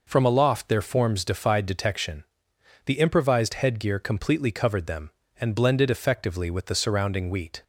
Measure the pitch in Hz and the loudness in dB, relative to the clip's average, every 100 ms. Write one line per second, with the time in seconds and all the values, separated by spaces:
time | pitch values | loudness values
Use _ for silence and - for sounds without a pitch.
0 | _ 139 127 127 143 113 - 110 - 127 | _ 2 4 4 2 0 0 -2 0 0
1 | 117 101 - 95 117 107 95 92 107 - | 0 0 -2 -2 0 0 0 -2 -4 -4
2 | - 76 - _ _ _ _ _ - 135 | -8 -8 -16 _ _ _ _ _ -4 2
3 | 160 175 139 123 110 - 135 113 104 101 | 2 4 4 2 2 0 0 0 -2 -2
4 | - 107 - 156 131 - 120 101 80 80 | -2 -2 0 0 0 0 0 0 -4 -8
5 | 78 _ _ _ 120 104 123 131 135 117 | -10 _ _ _ -4 2 2 4 2 2
6 | - 123 98 87 87 90 - - - 101 | -2 -2 -4 -4 -4 -4 -4 -4 0 0
7 | 98 98 90 95 80 - | 0 -2 -2 -4 -6 -14